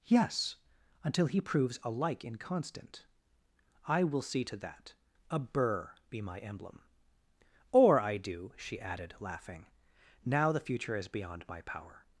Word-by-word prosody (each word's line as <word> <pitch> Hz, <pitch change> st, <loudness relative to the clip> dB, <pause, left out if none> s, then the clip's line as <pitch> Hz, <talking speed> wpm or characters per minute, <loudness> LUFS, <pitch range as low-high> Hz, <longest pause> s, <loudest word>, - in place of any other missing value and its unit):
"Yes, 235 Hz, -1 st, +4 dB, 0.5 s
until 175 Hz, -2 st, +3 dB
he 195 Hz, +5 st, +1 dB
proves 130 Hz, -8 st, +1 dB
alike 125 Hz, +6 st, -2 dB
inconstant." 140 Hz, +9 st, -7 dB, 0.8 s
"I 180 Hz, -, +4 dB
will 145 Hz, -5 st, +1 dB
see 130 Hz, 0 st, -1 dB
to 105 Hz, -, -8 dB
that. -, -, -13 dB, 0.3 s
A 160 Hz, -, 0 dB
burr 125 Hz, -3 st, -1 dB
be 115 Hz, -, -7 dB
my 100 Hz, -2 st, -8 dB
emblem." 105 Hz, -2 st, -13 dB, 0.9 s
"Or 255 Hz, 0 st, +11 dB
I 105 Hz, 0 st, -1 dB
do," 95 Hz, -1 st, -9 dB
she -, -, -8 dB
added, -, -, -8 dB
laughing. -, -, -10 dB, 0.6 s
"Now 145 Hz, +5 st, +4 dB
the 155 Hz, -, +1 dB
future 120 Hz, -4 st, -3 dB
is 100 Hz, -3 st, -4 dB
beyond 90 Hz, -4 st, -8 dB
my 85 Hz, -2 st, -10 dB
power." -, -, -11 dB
125 Hz, 145 wpm, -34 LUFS, 105-155 Hz, 0.9 s, Or